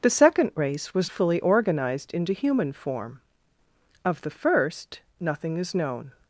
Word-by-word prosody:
The 245 - +6
second 305 +6 +6
race 145 +3 -3
was 185 -2 0
fully 170 -2 +1
organized 160 - +1
into 170 +3 -1
human 245 - 0
form. 130 -2 -8 0.8
Of 180 -4 -1
the 150 - -6
first, 315 - 0 0.2
nothing 160 0 -3
is 180 0 -5
known. 135 -7 -3
170 Hz, 145 wpm, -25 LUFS, 145-195 Hz, 0.8 s, The